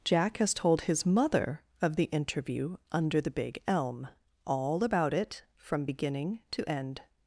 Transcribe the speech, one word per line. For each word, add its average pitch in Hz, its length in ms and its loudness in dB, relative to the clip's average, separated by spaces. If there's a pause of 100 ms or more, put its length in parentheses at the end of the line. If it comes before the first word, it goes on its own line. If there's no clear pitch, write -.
Jack 180 340 2
has 208 160 2
told 165 280 4
his - 240 0
mother 185 560 2 (200)
of 156 140 0
the 165 100 2
interview 143 720 -4 (140)
under 156 300 2
the 147 100 -4
big 123 360 -4
elm, 131 400 -2 (380)
all 143 380 0
about 175 300 2
it - 300 -4 (140)
from 147 280 -4
beginning 143 580 -4 (100)
to - 180 -4
end. 135 320 -4 (240)